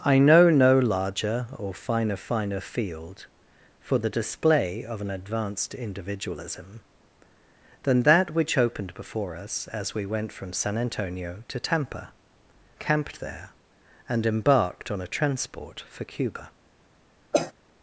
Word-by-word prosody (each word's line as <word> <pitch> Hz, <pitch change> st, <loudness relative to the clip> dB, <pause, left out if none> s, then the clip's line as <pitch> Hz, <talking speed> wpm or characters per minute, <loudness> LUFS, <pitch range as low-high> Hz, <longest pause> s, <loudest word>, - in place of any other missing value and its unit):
I 140 Hz, -2 st, +5 dB
know 160 Hz, +6 st, +9 dB
no 130 Hz, -4 st, +7 dB
larger 105 Hz, +1 st, 0 dB
or 100 Hz, -2 st, -7 dB
finer 115 Hz, -2 st, -1 dB
finer 105 Hz, -4 st, -3 dB
field 90 Hz, -5 st, -7 dB, 0.5 s
for -, -, 0 dB
the -, -, -1 dB
display 150 Hz, -, +1 dB
of 115 Hz, -2 st, -7 dB
an 100 Hz, -1 st, -5 dB
advanced 100 Hz, +1 st, -4 dB
individualism 100 Hz, -1 st, -8 dB, 1.0 s
than 130 Hz, -3 st, +4 dB
that 155 Hz, +6 st, +6 dB
which 160 Hz, -1 st, +1 dB
opened 110 Hz, -7 st, 0 dB
before 100 Hz, -2 st, -6 dB
us 85 Hz, -, -5 dB
as -, -, -4 dB
we 105 Hz, -2 st, -4 dB
went 110 Hz, +1 st, -3 dB
from 90 Hz, -2 st, -11 dB
San 105 Hz, +2 st, -1 dB
Antonio 95 Hz, -5 st, -4 dB
to 125 Hz, -, -5 dB
Tampa, 150 Hz, 0 st, -3 dB, 0.7 s
camped 150 Hz, -1 st, -1 dB
there, -, -, -10 dB, 0.6 s
and 115 Hz, -2 st, 0 dB
embarked 110 Hz, -2 st, +2 dB
on 100 Hz, -3 st, -4 dB
a 90 Hz, -, -7 dB
transport 140 Hz, -, -3 dB
for -, -, -11 dB
Cuba. -, -, -6 dB
110 Hz, 130 wpm, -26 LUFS, 95-130 Hz, 1.0 s, know